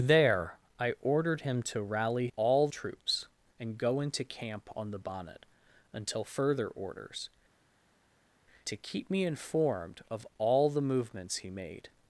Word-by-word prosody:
There 130 - +7 0.2
I 120 -1 +2
ordered 155 +4 +2
him 130 -4 0
to 115 -1 -2
rally 110 +4 0
all 130 +7 +6
troops, 145 - -1 0.3
and 115 -2 -7
go 125 +4 +2
into 145 -1 -1
camp 115 -5 -9
on 110 -1 -6
the 100 -1 -7
Bonnet 95 -5 -10 0.5
until 110 +1 -3
further 135 +4 +1
orders, - - -8 1.4
to - - -3
keep - - -7
me 190 -1 +2
informed 145 - 0
of - - -7
all 130 +7 +6
the 145 0 +1
movements 120 -9 -1
he 95 - -10
made. 95 -4 -11
120 Hz, 140 wpm, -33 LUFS, 105-145 Hz, 1.4 s, There